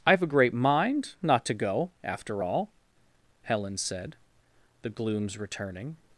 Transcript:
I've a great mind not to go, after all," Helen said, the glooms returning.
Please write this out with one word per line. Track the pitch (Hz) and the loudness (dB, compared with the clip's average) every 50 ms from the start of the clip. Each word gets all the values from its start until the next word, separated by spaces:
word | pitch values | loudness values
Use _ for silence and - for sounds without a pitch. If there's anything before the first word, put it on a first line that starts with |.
| _ | _
I've | 160 185 185 180 | 6 4 4 4
a | |
great | 156 143 139 127 120 - | 2 6 6 6 6 4
mind | 120 127 139 143 151 180 247 285 302 262 - - _ | 2 2 4 4 4 2 0 0 -2 -4 -6 -10 _
not | - 160 131 117 - | 2 4 4 4 2
to | - 123 | -2 -4
go, | 107 113 101 95 120 170 180 _ _ - | -2 0 0 0 0 -2 -4 _ _ -6
after | - - - - - 107 101 | -6 -6 -6 -6 -6 -4 -4
all," | 92 87 107 160 214 - _ _ _ _ _ _ _ _ _ _ _ _ _ _ | -2 -2 -2 -2 -4 -4 _ _ _ _ _ _ _ _ _ _ _ _ _ _
Helen | - - 117 104 101 98 98 | -4 -2 -2 -2 -2 -6 -6
said, | 92 - - 98 92 92 151 - _ _ _ _ _ _ _ _ _ _ _ _ _ | -6 -6 -6 -6 -6 -8 -10 -14 _ _ _ _ _ _ _ _ _ _ _ _ _
the | - 117 | -10 -10
glooms | 107 - 113 110 107 104 104 101 95 | -6 -2 -2 -2 0 0 -2 -4 -6
returning. | 101 104 98 - - 104 95 92 90 110 147 160 - _ _ _ | -8 -10 -10 -8 -8 -8 -8 -8 -10 -10 -10 -12 -14 _ _ _